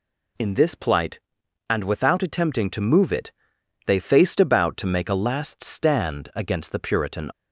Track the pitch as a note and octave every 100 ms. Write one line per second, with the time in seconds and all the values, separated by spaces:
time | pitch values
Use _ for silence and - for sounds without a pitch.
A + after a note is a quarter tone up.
0 | _ _ _ _ G#2+ G2 E3 - - F#2
1 | E2+ - _ _ _ _ _ A2+ G2 G#2
2 | C3+ F3 F#3 - E3 C3 G2 G#2 G#2 E3
3 | D#3 D#2+ - _ _ _ _ _ - G2
4 | - C#3 F3+ - E3 A#2 E2+ - F#2+ F2+
5 | F2 F#2+ A2 C3+ D3 - - - D#3 C#3
6 | E2+ D2 - G2+ G2 F2 - F2 - F#2+
7 | C#2+ - D2+ - _